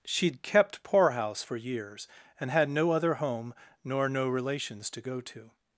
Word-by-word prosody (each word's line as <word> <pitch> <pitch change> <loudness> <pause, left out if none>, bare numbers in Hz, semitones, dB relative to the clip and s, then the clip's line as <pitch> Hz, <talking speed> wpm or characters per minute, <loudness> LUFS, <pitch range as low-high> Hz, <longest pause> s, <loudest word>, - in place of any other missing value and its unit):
She'd 170 -8 0
kept 205 -1 +4
poorhouse 120 - +3
for 125 - -7
years, 110 -4 -8 0.3
and 135 -2 -5
had 155 -2 +4
no 155 +4 +2
other 165 0 +2
home 120 -5 -4 0.3
nor 135 +1 0
no 135 -1 -1
relations 125 -4 -3
to 115 - -10
go 130 0 -6
to. 115 -2 -14
130 Hz, 165 wpm, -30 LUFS, 120-150 Hz, 0.3 s, kept